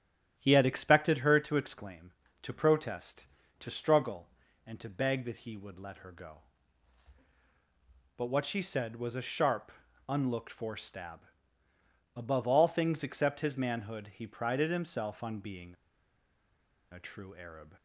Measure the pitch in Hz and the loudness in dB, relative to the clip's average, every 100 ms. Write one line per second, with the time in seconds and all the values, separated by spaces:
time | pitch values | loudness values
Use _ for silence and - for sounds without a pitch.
0 | _ _ _ _ 135 139 127 - - 151 | _ _ _ _ 6 8 6 0 6 6
1 | - 143 139 147 - 147 139 - 104 85 | 8 2 6 4 4 -2 -2 -10 -12 -14
2 | 87 _ _ _ - - 156 156 123 87 | -18 _ _ _ -12 0 4 4 0 -8
3 | - - - _ _ _ - - - 151 | -10 -16 -20 _ _ _ -10 -6 4 4
4 | 123 90 - _ _ _ - 113 113 92 | 4 -10 -14 _ _ _ -14 -12 -12 -2
5 | 135 135 120 107 120 107 101 90 98 95 | 0 0 -4 -10 -12 -12 -12 -12 -12 -12
6 | 92 87 85 78 _ _ _ _ _ _ | -16 -14 -16 -16 _ _ _ _ _ _
7 | - - _ _ _ _ _ _ _ - | -20 -20 _ _ _ _ _ _ _ -20
8 | _ - 120 135 - 202 180 139 113 117 | _ -6 -2 0 0 -4 -2 -4 -4 -6
9 | 120 123 - - 147 110 - - _ _ | -6 -4 -8 2 2 2 -6 -20 _ _
10 | - 143 131 117 - - 113 107 - 95 | -2 0 0 -2 -6 -8 -8 -6 -10 -10
11 | 87 82 - _ _ _ _ _ _ _ | -12 -14 -20 _ _ _ _ _ _ _
12 | _ 120 113 135 120 135 165 - 165 156 | _ -10 -2 0 4 6 6 4 0 0
13 | - - 143 143 151 131 127 117 107 110 | -4 0 0 2 -4 -2 -2 -2 -6 -10
14 | 101 - 110 - 117 131 160 175 165 120 | -12 -12 -14 -4 -2 0 0 -2 -4 -4
15 | 107 - 113 110 101 92 87 87 _ _ | -4 -6 -8 -6 -8 -12 -14 -20 _ _
16 | _ _ _ _ _ _ _ _ _ 90 | _ _ _ _ _ _ _ _ _ -16
17 | - - 95 90 87 80 78 90 | -14 -14 -14 -12 -14 -14 -18 -20